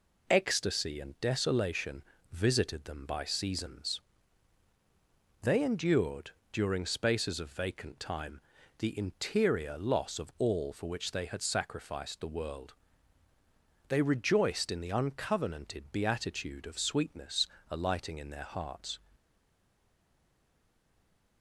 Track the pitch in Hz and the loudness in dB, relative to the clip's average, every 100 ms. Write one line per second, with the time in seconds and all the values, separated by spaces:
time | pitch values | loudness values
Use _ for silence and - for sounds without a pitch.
0 | _ _ _ 185 - - 98 - 82 73 | _ _ _ 4 4 0 0 -2 -2 -4
1 | 69 - 120 131 156 127 95 85 - 69 | -8 -2 0 2 2 4 2 -2 -4 -8
2 | - - _ 85 110 127 85 76 - 73 | -14 -20 _ 2 4 6 2 -2 -8 -10
3 | 67 73 71 - 98 90 82 67 - - | -4 -4 -2 -2 0 -2 -6 -8 -6 -6
4 | _ _ _ _ _ _ _ _ _ _ | _ _ _ _ _ _ _ _ _ _
5 | _ _ _ _ 120 139 262 208 170 147 | _ _ _ _ 4 4 4 2 4 6
6 | 80 69 - - _ - 98 95 90 - | 4 -2 -12 -18 _ 0 2 2 0 0
7 | 117 117 - 80 78 - 92 - - - | 2 2 0 -4 -6 -4 -4 -4 -12 -10
8 | - 82 76 71 _ - - _ 110 107 | -6 -4 -4 -10 _ -20 -20 _ -4 -2
9 | 98 - - 208 214 101 73 73 107 127 | -4 -4 0 4 4 2 -2 -4 2 2
10 | - - 82 - 123 92 71 - 85 90 | 0 -8 -8 0 2 2 -2 -6 -6 -4
11 | - 95 87 - - 101 87 82 - 73 | -4 -4 -4 -4 0 0 -2 -10 -8 -8
12 | 71 - 82 80 78 69 65 - _ _ | -8 -8 -6 -4 -4 -6 -12 -20 _ _
13 | _ _ _ _ _ _ _ _ _ 139 | _ _ _ _ _ _ _ _ _ 2
14 | 143 135 - 208 151 - - 87 85 107 | 4 2 4 6 4 2 -2 -2 0 0
15 | 139 135 - 214 113 78 71 - 71 101 | 0 -2 -2 0 0 -4 -8 -12 -6 0
16 | 104 117 - - 76 69 - - - 147 | 2 2 -2 -6 -8 -8 -10 -4 0 0
17 | 156 - 71 - - - - 82 90 95 | -2 -6 -4 0 0 -2 -8 -2 0 0
18 | - 78 71 73 71 95 76 64 - - | -2 -8 -8 -10 -6 -6 -6 -8 -10 -10
19 | - _ _ _ _ _ _ _ _ _ | -12 _ _ _ _ _ _ _ _ _
20 | _ _ _ _ _ _ _ _ _ _ | _ _ _ _ _ _ _ _ _ _
21 | _ _ _ _ | _ _ _ _